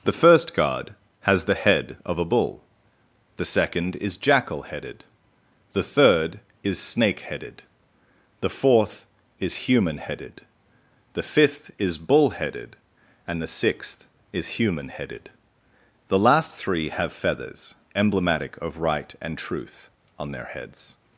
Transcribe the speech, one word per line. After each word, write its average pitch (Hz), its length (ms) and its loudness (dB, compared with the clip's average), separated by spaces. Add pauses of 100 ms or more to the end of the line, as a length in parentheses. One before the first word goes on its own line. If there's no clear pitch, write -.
The - 180 0
first 165 340 6
god 67 400 -2 (260)
has 98 220 2
the - 180 0
head 87 420 2
of 87 140 -4
a 85 80 0
bull, 85 380 0 (760)
the 90 80 -4
second 87 520 0
is 98 200 -4
jackal 123 460 0
headed, - 420 -12 (680)
the 95 100 0
third 90 560 4 (240)
is 95 160 0
snake 107 400 0
headed, - 420 -12 (800)
the 92 100 -2
fourth 117 560 2 (340)
is - 280 -4
human 92 320 2
headed, 69 420 -10 (720)
the - 80 -4
fifth - 560 2
is 87 220 -2
bull 135 320 4
headed, 67 460 -8 (500)
and 85 160 -4
the 80 100 -4
sixth - 540 -2 (240)
is - 280 -6
human 85 280 0
headed. 65 440 -12 (760)
The 95 120 2
last 139 360 4
three 82 360 -2
have 85 200 -4
feathers, - 640 -6 (180)
emblematic 90 680 0
of 80 180 -8
right 78 420 -2
and 80 160 -8
truth, - 520 -10 (280)
on 73 140 -8
their 62 200 -10
heads. - 480 -12 (180)